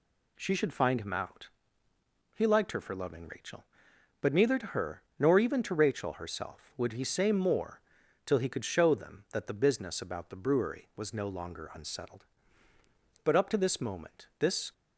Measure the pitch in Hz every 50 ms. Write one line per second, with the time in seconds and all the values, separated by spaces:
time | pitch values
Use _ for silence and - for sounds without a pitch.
0 | _ _ _ _ _ _ _ - - - 190 - - 165 - - 135 127 131 117
1 | 101 101 90 95 95 - - - - - _ _ _ _ _ _ _ _ _ _
2 | _ _ _ _ _ _ _ - 220 220 208 220 202 - - 104 - - 95 95
3 | 92 90 82 82 82 80 - - _ - - - _ _ _ _ _ _ _ _
4 | _ _ _ _ - 143 135 175 220 226 262 254 220 190 - 113 87 76 78 -
5 | _ _ _ _ 127 156 180 196 226 240 285 262 226 - 185 151 151 143 - -
6 | - 85 73 - 82 82 - - - - - - - - _ - 120 117 110 120
7 | 131 - - - 190 214 214 190 185 185 151 101 80 - - - _ _ _ _
8 | _ _ _ _ _ - 147 123 123 127 - 127 113 - - - 170 165 147 110
9 | - - - - - _ - 110 - - 104 101 127 143 123 - 98 87 - -
10 | 92 90 90 87 87 _ 101 95 90 131 143 131 98 76 - - - _ _ -
11 | 110 104 - 104 101 101 95 90 87 87 82 80 80 - - - - - - -
12 | 87 - - 95 - _ _ _ _ _ _ _ _ _ _ _ _ _ _ _
13 | _ _ _ _ _ 156 151 180 196 - - 208 190 185 - - 135 110 95 87
14 | 78 - _ - - _ _ _ - 175 - - - - _ _ _ _ _